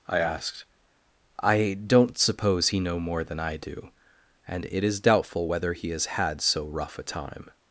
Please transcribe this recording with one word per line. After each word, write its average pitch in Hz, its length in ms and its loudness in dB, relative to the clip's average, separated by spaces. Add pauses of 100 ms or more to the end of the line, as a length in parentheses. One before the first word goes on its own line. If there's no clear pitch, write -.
I 87 120 0
asked. 80 460 -4 (760)
"I 104 440 2
don't 123 320 6
suppose 98 520 2
he 98 120 2
know 87 200 0
more 85 240 -2
than 78 160 -6
I 80 180 -4
do, - 320 -10 (580)
and 87 180 -4
it 95 180 -2
is 104 160 0
doubtful 90 500 4
whether 85 260 0
he 82 160 -6
has 80 160 -2
had 78 360 -2
so - 260 0
rough 76 320 -6
a - 40 -10
time." - 480 -10 (200)